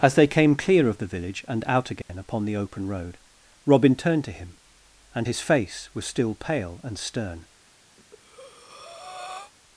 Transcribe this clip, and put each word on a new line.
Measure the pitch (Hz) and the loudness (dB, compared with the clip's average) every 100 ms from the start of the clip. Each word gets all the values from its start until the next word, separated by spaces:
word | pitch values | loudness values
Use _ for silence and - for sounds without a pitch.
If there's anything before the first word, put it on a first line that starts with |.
As | 139 | 4
they | - | 6
came | 143 160 151 | 6 6 4
clear | 143 - 185 127 | 4 4 4 4
of | 104 | 0
the | |
village | 98 92 87 98 - | -6 -6 -6 -10 -6
and | 117 110 | -6 0
out | 127 123 | 0 0
again | 98 - 90 | -10 -10 -12
upon | - 113 | -8 -4
the | 104 | -2
open | 104 101 - 98 | -4 -6 -6 -6
road, | 95 87 - _ _ _ _ - | -6 -8 -14 _ _ _ _ 4
Robin | 139 135 | 6 8
turned | 127 175 160 | 4 2 0
to | 131 | -2
him, | 90 90 85 _ _ _ _ _ | -12 -16 -18 _ _ _ _ _
and | 120 | -6
his | 117 113 | -4 -4
face | - 151 95 - - | 2 0 0 -10 -12
was | 113 - | -10 -6
still | - 117 104 | -2 -2 -2
pale | - 151 87 87 | -4 -4 -4 -10
and | 135 101 | -10 -10
stern. | - 131 101 82 - _ _ _ _ _ _ - _ - 523 - - - - - 370 370 370 370 392 _ _ | -8 -6 -8 -10 -16 _ _ _ _ _ _ -20 _ -20 -20 -20 -20 -20 -20 -18 -16 -14 -14 -14 -16 _ _